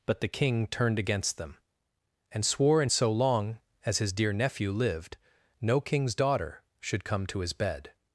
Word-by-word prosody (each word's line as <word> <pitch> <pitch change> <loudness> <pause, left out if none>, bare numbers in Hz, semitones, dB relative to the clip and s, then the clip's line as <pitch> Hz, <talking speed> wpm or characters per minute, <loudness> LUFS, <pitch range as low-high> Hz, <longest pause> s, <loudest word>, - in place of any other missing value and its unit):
But - - -1
the - - 0
King 120 -6 0
turned 115 -2 0
against 100 -1 0
them - - -11 0.7
and 105 -1 -2
swore 145 +6 +5
in 140 - +1
so 115 -1 +4
long 115 -2 +1 0.3
as 110 -5 +2
his 105 -4 -1
dear 105 +2 +1
nephew 105 -3 -1
lived 100 -7 -2 0.4
no 120 +6 +2
king's 135 -4 -1
daughter 135 0 0 0.2
should 105 -3 -4
come 100 -2 -3
to 95 +2 -5
his 90 -1 -2
bed. - - -5
110 Hz, 175 wpm, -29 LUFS, 105-130 Hz, 0.7 s, swore